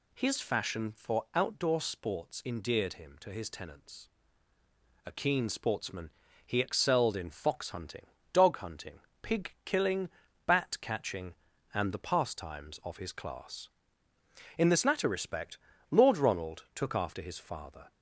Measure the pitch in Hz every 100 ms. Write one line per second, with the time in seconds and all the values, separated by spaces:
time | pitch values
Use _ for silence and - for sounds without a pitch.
0 | _ - 262 269 - 117 - 113 110 110
1 | - 113 - 165 196 - 170 160 - -
2 | 113 92 - - 127 117 107 117 95 -
3 | 78 71 110 101 110 - 87 71 - -
4 | - _ _ _ _ _ _ _ _ _
5 | - - 143 139 113 - 120 104 - 90
6 | 82 _ _ - - 123 123 - - 127
7 | 120 98 87 - 147 - - 87 78 -
8 | - _ _ 180 185 - 87 78 - -
9 | _ _ - 220 180 _ - 190 190 190
10 | 180 - _ _ - 180 - - - 110
11 | - 95 92 - _ _ _ 104 101 98
12 | - 175 127 - 82 73 73 - 87 85
13 | 92 - 87 64 - - - _ _ _
14 | _ _ _ - - - 170 175 262 302
15 | 127 92 - 82 82 - _ _ _ 170
16 | 269 185 135 90 80 80 - - 131 107
17 | 90 - 85 - - 78 69 - - _